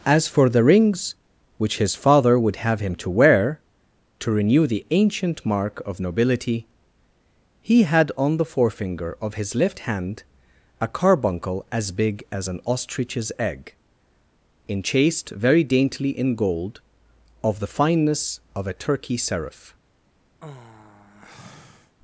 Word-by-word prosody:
As 150 +3 +4
for 135 -3 +4
the 120 -1 +4
rings 195 - +5 0.4
which 110 -1 -2
his 105 -5 +1
father 135 -4 +5
would 105 -4 0
have 115 -2 -1
him 95 -4 -4
to 95 - -8
wear, 90 - +5 0.6
to - - -3
renew 110 +9 +3
the 110 -8 -3
ancient 190 -1 0
mark 105 -1 -3
of 100 -3 -9
nobility, 115 +5 -1 0.9
he 230 +2 +5
had 160 -4 +3
on 145 +4 +1
the 165 -1 -2
forefinger 100 - -2
of 105 -1 -6
his 105 -2 -5
left 185 +10 0
hand 100 -3 -6 0.6
a 115 - -2
carbuncle 105 - 0
as 110 -5 -3
big 105 +2 -2
as 95 -1 -5
an 90 -2 -7
ostrich's 125 -1 -4
egg, 65 - -6 0.9
enchased 135 - 0
very 130 +11 +3
daintily 135 0 0
in 130 0 0
gold 95 -3 -4 0.6
of 110 -2 -1
the 100 - -5
fineness 150 +2 0 0.2
of 100 - -6
a 95 - -5
Turkey 135 +1 -4
seraph. 95 -9 -5
120 Hz, 130 wpm, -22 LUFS, 100-145 Hz, 0.9 s, rings